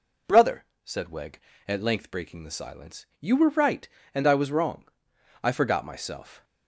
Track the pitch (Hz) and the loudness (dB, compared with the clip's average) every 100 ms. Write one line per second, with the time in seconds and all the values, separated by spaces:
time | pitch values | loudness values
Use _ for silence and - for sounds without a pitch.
0 | _ _ - 208 226 - _ _ - 104 | _ _ 6 6 6 0 _ _ -10 -8
1 | 82 80 73 - _ _ - 101 113 110 | -6 -10 -12 -16 _ _ -6 -2 0 -2
2 | - 92 80 85 78 - 62 71 71 - | -4 -8 -8 -12 -12 -12 -12 -14 -18 -20
3 | - _ 160 269 320 302 285 - - _ | -20 _ -2 2 4 4 0 0 -10 _
4 | _ 139 143 143 139 151 160 - _ _ | _ 0 2 2 2 0 -2 -6 _ _
5 | _ _ _ _ 123 139 123 90 73 69 | _ _ _ _ -4 -2 0 0 -4 -12
6 | - 73 - - _ _ | -12 -12 -16 -20 _ _